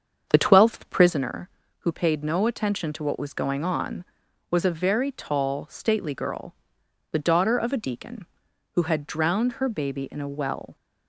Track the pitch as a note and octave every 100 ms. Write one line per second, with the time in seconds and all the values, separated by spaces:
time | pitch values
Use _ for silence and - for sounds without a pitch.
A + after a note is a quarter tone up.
0 | _ _ _ D3 - F#3+ A3+ - - -
1 | F3 D3 B2+ - F3+ _ _ _ E3+ -
2 | E3+ D3+ D3+ E3+ A3 - G#3 G3+ D#3 -
3 | D3 - D3 - C#3+ C#3 E3+ D#3 - E3+
4 | - _ _ _ _ F3 F3+ D#3+ F3+ A3
5 | C#4 - - C#3+ C3+ C#3+ D#3+ - - A3
6 | D#3 C#3 B2+ F2+ - _ _ _ _ _
7 | _ D#3+ D#3+ E3+ G3 A#3+ A#3+ B3+ C3+ B2
8 | - - - _ _ _ _ - E3+ D#3
9 | D3 D#3 D#3+ G3 B3 - C4 G3 C#3 C3+
10 | C3+ D3 C#3+ C#3+ C3+ - - - _ _